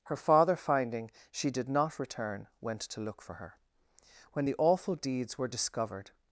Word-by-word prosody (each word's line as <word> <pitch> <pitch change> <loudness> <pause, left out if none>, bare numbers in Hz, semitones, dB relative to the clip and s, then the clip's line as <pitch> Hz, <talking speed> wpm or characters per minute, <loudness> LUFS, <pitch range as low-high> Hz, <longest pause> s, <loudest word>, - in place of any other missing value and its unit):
Her 150 - -3
father 160 +4 +7
finding 120 -8 0 0.2
she 145 - -1
did 125 0 -4
not 145 +3 +1
return, 110 -6 -6
went 110 -3 -5
to 110 - -6
look 110 -1 -8
for - - -13
her; - - -15 0.7
when 145 - -1
the 135 -1 +1
awful 185 +4 +4
deeds 130 -6 -4
were 130 -1 -1
discovered. 110 -4 -3
130 Hz, 170 wpm, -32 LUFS, 115-150 Hz, 0.7 s, father